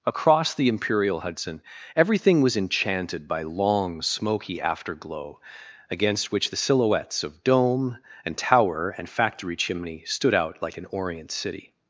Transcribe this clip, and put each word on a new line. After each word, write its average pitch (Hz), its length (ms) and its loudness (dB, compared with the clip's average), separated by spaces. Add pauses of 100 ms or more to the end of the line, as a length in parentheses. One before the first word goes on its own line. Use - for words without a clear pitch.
Across - 520 2
the 135 120 2
imperial 101 540 0
Hudson 82 420 -8 (360)
everything 180 440 6
was 131 140 4
enchanted 92 720 -2
by 80 160 -2
long, 92 580 0
smoky 101 600 -4
afterglow, 78 800 -6 (500)
against 101 420 -2
which - 200 0
the - 40 -10
silhouettes 110 680 0
of 78 200 -12
dome 127 540 2 (260)
and 82 140 -6
tower 92 600 2
and 87 100 -10
factory 101 480 -4
chimney 85 500 -6
stood - 280 0
out 82 280 0
like 80 140 -6
an 87 100 -12
Orient 87 460 -6
city. - 400 -8 (180)